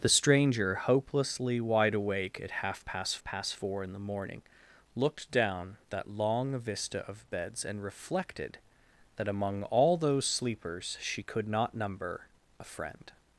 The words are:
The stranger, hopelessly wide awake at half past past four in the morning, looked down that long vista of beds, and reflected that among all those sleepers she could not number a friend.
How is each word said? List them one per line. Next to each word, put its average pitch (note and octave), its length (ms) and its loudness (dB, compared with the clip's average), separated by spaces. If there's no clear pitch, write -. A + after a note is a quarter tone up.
The B2 80 4
stranger, C3 640 6
hopelessly B2+ 840 2
wide A2 340 4
awake G2 500 -2
at G2 60 -8
half - 360 -4
past - 400 -6
past - 320 -6
four G2 280 -4
in F#2 100 -8
the G2 60 -10
morning, G2+ 420 -6
looked C3+ 380 -2
down F#2+ 460 0
that - 180 -6
long A#2 500 0
vista G#2+ 480 -4
of G2+ 220 -14
beds, F2 340 -6
and G#2 180 -6
reflected - 760 -6
that G#2 120 -2
among G2 340 0
all C#3+ 340 6
those C#3+ 300 2
sleepers F#2+ 720 -4
she - 220 -4
could G#2+ 240 -4
not A2 260 0
number F#2 500 -6
a - 60 -12
friend. - 480 -10